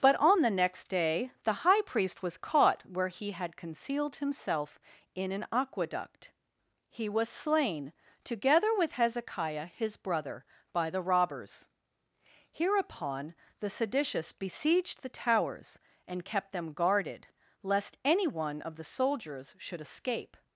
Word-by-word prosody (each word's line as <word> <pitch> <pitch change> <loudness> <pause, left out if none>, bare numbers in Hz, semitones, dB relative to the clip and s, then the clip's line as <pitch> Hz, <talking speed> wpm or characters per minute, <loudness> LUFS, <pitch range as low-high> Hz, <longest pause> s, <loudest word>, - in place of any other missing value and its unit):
But 270 +1 +9
on 350 +5 +7
the 235 - +5
next 185 -2 +1
day 180 +6 +1
the 215 -2 +1
high 385 +5 +7
priest 190 - -1
was 175 -2 -3
caught 300 - +5
where 185 0 -1
he 205 +3 -6
had 175 -3 -6
concealed 275 - -4
himself 215 - -3 0.3
in 190 0 -3
an 195 +2 -3
aqueduct; 260 +3 -3 0.6
he 225 -3 -5
was 225 +2 +1
slain, 225 - 0 0.3
together 275 - +4
with 340 -5 +2
Hezekiah 215 -11 -1
his 220 +4 -4
brother, 155 -8 -3 0.3
by 165 -2 +1
the 185 +3 -2
robbers: 180 -1 0 0.8
hereupon 170 - -1 0.2
the 205 - -3
seditious 230 - -1
besieged 310 - 0
the 260 - -6
towers, 235 -2 0 0.3
and 180 -1 -6
kept 195 -1 -3
them 170 -4 -4
guarded, 185 +6 +1 0.4
lest 200 +1 0
any 340 +4 +5
one 150 - -4
of 165 -1 -8
the 160 0 -11
soldiers 155 - -2
should 175 -3 -8
escape. 230 - -5
200 Hz, 135 wpm, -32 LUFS, 170-265 Hz, 0.8 s, But